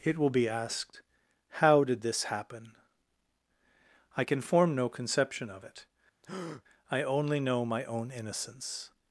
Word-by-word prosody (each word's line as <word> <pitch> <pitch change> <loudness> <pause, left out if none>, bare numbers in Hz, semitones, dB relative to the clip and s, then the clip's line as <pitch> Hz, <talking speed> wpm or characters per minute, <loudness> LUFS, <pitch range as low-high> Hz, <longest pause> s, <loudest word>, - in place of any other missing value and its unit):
It 160 0 +1
will 145 -2 +3
be 125 -3 +3
asked, 115 +1 -5 0.5
how 150 -2 +7
did 125 -3 -2
this 115 -1 0
happen? 115 +2 -8 1.5
I - - +3
can 140 -3 0
form 170 0 +4
no 125 -1 0
conception 125 0 -1
of 95 0 -15
it, - - -17 1.0
I - - 0
only 145 +2 0
know 125 -3 0
my 115 0 -3
own 115 +2 -6
innocence. 115 +2 -7
125 Hz, 140 wpm, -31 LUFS, 115-145 Hz, 1.5 s, how